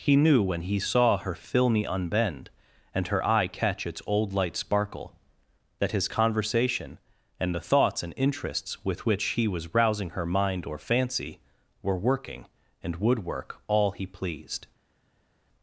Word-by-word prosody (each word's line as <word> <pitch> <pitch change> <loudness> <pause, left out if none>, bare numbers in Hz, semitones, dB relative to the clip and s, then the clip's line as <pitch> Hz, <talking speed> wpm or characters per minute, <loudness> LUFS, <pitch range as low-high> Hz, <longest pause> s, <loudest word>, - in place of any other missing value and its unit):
He 140 - +6
knew 145 -3 +7
when 90 -4 -1
he 100 +3 -1
saw 120 +1 +4
her 95 -2 -5
filmy 120 +2 +2
unbend 95 - -1 0.4
and - - -1
her - - +1
eye - - +4
catch - - -2
its - - -6
old 105 -1 0
light 95 -3 0
sparkle, 105 0 -2 0.6
that - - 0
his - - +1
conversation 110 +2 +1 0.4
and 90 -1 -1
the 85 - -2
thoughts - - +3
and 85 -1 -8
interests 140 +1 -2
with - - -3
which 105 -2 +1
he 120 - +2
was 85 -5 -4
rousing 105 -6 +3
her 85 0 -4
mind 95 0 0
or 75 - -6
fancy, 125 - -1 0.4
were 95 -1 0
working, 130 +7 -2 0.4
and 85 0 -4
would 110 +2 +1
work - - -7
all 105 -1 +3
he 95 -1 -7
pleased. 90 -4 -6
105 Hz, 155 wpm, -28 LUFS, 90-115 Hz, 0.6 s, knew